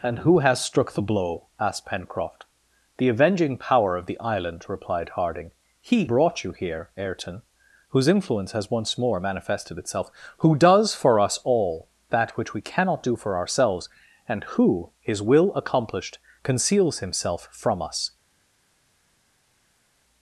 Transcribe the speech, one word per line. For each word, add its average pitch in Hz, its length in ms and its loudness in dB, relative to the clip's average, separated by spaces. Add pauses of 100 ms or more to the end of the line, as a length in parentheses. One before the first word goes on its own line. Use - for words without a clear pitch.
"And 120 160 -4
who 170 200 6
has 131 200 4
struck - 340 0
the 117 80 -4
blow?" 95 480 -2 (100)
asked 101 260 -4
Pencroft. - 600 -8 (520)
"The 127 100 2
avenging 143 520 2
power 104 360 2
of 90 120 -6
the 98 120 -8
island," 87 480 -6
replied 87 420 -6
Harding, 85 420 -6 (280)
"he 226 260 0
brought 143 400 2
you 92 80 -6
here, 85 440 -8
Ayrton, 92 460 -8 (460)
whose 131 180 2
influence 135 460 0
has 104 180 -6
once 113 260 -4
more 117 240 0
manifested 95 600 -6
itself, - 320 -8 (260)
who 156 160 4
does 185 400 6
for 117 260 4
us 101 260 2
all 101 440 -2 (220)
that 113 260 0
which 117 160 -6
we 107 80 -6
cannot 185 420 -2
do 120 140 0
for 98 180 -4
ourselves, 90 540 0 (400)
and 107 160 -4
who, 117 540 0
his 104 240 -4
will 151 320 6
accomplished, - 640 -4 (240)
conceals 147 560 0
himself 90 520 -6
from 101 300 -2
us." - 300 -6 (2000)